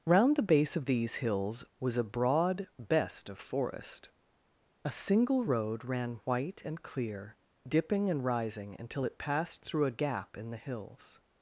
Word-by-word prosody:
Round 200 - +8
the 295 - +3
base 150 -6 +5
of 160 -6 -1
these 115 -3 +1
hills 110 0 -1 0.2
was 125 -2 -1
a 120 - +3
broad 155 - +2
best 115 - 0
of - - -11
forest. - - -5 0.7
A - - -2
single 245 +5 +4
road 115 - 0
ran 120 -3 -3
white 130 +9 -2
and 165 +2 -6
clear, 110 -6 -6 0.3
dipping 195 +7 +2
and 145 -7 0
rising 110 -5 -2
until 125 +3 -3
it - - -3
passed 155 +3 -2
through 150 -2 +2
a 135 - +1
gap 130 -1 -3
in 115 +2 -8
the 115 - -7
hills. 115 -4 -10
130 Hz, 165 wpm, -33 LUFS, 115-165 Hz, 0.7 s, Round